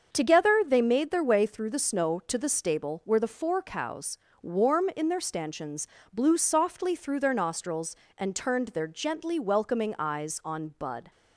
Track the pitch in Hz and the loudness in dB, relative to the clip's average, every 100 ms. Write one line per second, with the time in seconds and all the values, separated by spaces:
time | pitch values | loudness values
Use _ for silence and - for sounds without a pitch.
0 | _ - 262 330 427 427 339 254 233 254 | _ -2 6 8 8 4 4 4 4 2
1 | 311 359 277 208 214 - 220 262 - 190 | 2 0 4 4 2 -2 -6 -2 -2 0
2 | 160 175 - 247 285 - 180 156 143 160 | 0 -2 -4 -4 -2 -2 -2 -2 -4 -8
3 | - 220 226 - 320 370 - 170 123 117 | 0 0 0 -4 -2 -2 -4 -8 -6 -8
4 | - - _ _ 175 180 240 320 381 - | -10 -12 _ _ -4 2 2 4 0 -2
5 | 320 359 - 180 156 - 151 147 - - | -2 -2 -4 -6 -6 -8 -10 -8 -10 -14
6 | - 202 285 330 - 311 349 - 359 349 | -12 0 2 4 4 2 2 -2 -4 -4
7 | - 285 269 240 170 165 180 160 165 - | -4 0 0 0 -2 -4 -6 -6 -6 -12
8 | _ - 196 190 262 247 233 160 160 165 | _ -8 -6 -4 -2 -2 -2 -4 -6 -4
9 | 302 311 330 339 202 202 214 240 214 - | -6 -4 -4 -4 0 0 0 -2 -2 -4
10 | 156 147 151 - 156 160 156 147 139 120 | -4 -4 -6 -8 -8 -8 -8 -8 -8 -8
11 | - _ _ | -14 _ _